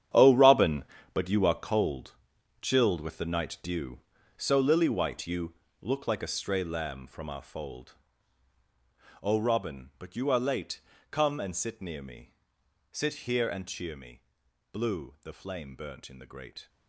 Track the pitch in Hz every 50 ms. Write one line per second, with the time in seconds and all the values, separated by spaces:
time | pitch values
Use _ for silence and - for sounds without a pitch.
0 | _ _ - 110 131 135 127 123 139 131 135 127 101 82 76 71 - _ - -
1 | - _ _ 92 87 90 101 104 92 87 82 - - - 110 110 98 80 69 65
2 | - - - _ _ _ _ _ _ _ _ _ - - 131 131 123 107 90 78
3 | 76 80 - - 85 82 85 85 82 - - - - 87 87 82 71 64 64 -
4 | _ _ _ _ _ _ _ - - - 139 139 131 139 156 170 170 147 113 92
5 | 82 76 62 - - 82 87 87 85 80 - _ _ _ _ _ - 104 135 139
6 | - - 110 - - 85 - - - - 98 95 90 82 80 82 80 76 67 67
7 | 65 64 - - 78 76 71 69 - - - 80 76 69 64 64 64 - - _
8 | _ _ _ _ _ _ _ _ _ _ _ _ _ _ _ _ _ _ _ _
9 | _ - - - - 101 110 110 107 117 113 110 95 85 71 67 64 69 _ _
10 | 92 90 - 117 131 143 131 123 123 139 135 104 82 - - - _ _ - _
11 | _ _ - 151 151 147 143 143 104 95 85 - - 113 110 _ 95 90 80 71
12 | 69 65 62 58 - _ _ _ _ _ _ _ _ _ _ _ _ _ - -
13 | 151 151 147 - - 123 123 123 117 - - 95 92 - - - 90 82 76 69
14 | 64 62 60 - _ _ _ _ _ _ _ _ _ _ - 107 117 117 101 85
15 | 71 65 67 _ _ 80 76 - - 95 95 87 73 67 65 - 76 73 65 -
16 | - - 67 64 65 - 65 67 64 57 _ - - _ _ _ _